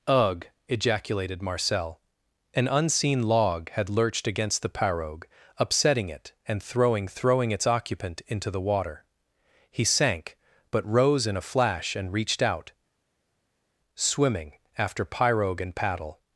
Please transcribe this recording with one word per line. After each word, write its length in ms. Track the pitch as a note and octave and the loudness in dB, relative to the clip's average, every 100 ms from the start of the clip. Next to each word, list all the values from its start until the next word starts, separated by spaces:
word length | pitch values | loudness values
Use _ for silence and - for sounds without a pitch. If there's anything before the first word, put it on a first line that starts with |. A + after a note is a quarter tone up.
| - | 4
"Ugh!" 400 | C3+ G#2 F2+ - _ - | 4 4 0 -10 _ -6
ejaculated 760 | A#2 A#2+ G#2+ - G#2 F#2 F#2 | 0 0 0 -2 -4 -2 -4
Marcel. 580 | G2 F2+ - G2+ E2 - _ _ _ _ _ | -4 -2 0 -2 -4 -10 _ _ _ _ _
An 120 | - B2+ | -2 2
unseen 540 | C#3 D#3+ - D3 C3+ | 2 2 0 0 0
log 480 | A2 A2+ G#2 E2+ D#2+ | 2 4 2 0 -6
had 180 | - G2+ | -4 -2
lurched 400 | G#2 A2+ - A#2+ | 0 0 0 -4
against 320 | G2 G#2+ - | -2 -4 -4
the 80 | - | -4
pirogue, 560 | - G#2 E2+ D#2+ D#2 - _ - - | -2 -2 0 -4 -10 -16 _ -20 -4
upsetting 520 | C3 - D3+ C3 F#2 | -2 2 2 2 -2
it 220 | D2 - _ - | -10 -16 _ -6
and 160 | G#2 | -6
throwing 440 | - A#2+ B2 G#2+ G2 | -2 2 4 2 -2
throwing 440 | - B2+ B2+ A#2 | 0 2 2 2
its 160 | G2+ A#2+ | 0 2
occupant 540 | A#2 - - F#2 E2+ - | 0 -2 -6 -6 -10 -6
into 220 | G#2 G#2+ | -4 -4
the 120 | F#2+ | -2
water. 440 | F#2+ G2+ F2 D2+ _ _ _ _ _ _ _ | 0 0 -2 -10 _ _ _ _ _ _ _
He 140 | - | -2
sank, 540 | A#2 - C#3+ E2+ - - _ _ _ | 0 4 2 0 -8 -20 _ _ _
but 160 | A2+ G2 | -2 2
rose 400 | A#2 C3+ C#3+ A2 | 4 4 4 0
in 80 | |
a 80 | G2 | -2
flash 520 | - C3 A#2+ E2+ - | -2 2 2 0 -6
and 180 | G#2 F#2+ | -6 -4
reached 280 | G2+ A2 - | -2 -2 0
out, 300 | A#2+ E2+ - _ _ _ _ _ _ _ _ _ _ _ _ | 0 0 -8 _ _ _ _ _ _ _ _ _ _ _ _
swimming, 600 | - - - C#3 G2 D2+ _ _ - | -6 -4 2 2 0 -6 _ _ -4
after 280 | G#2 - | -4 -2
pirogue 560 | G2 - B2 A2+ G2 F2+ | -6 0 2 4 0 -2
and 140 | F#2 | -6
paddle. 440 | - G#2 F2 D#2 - _ | -2 -4 -4 -8 -14 _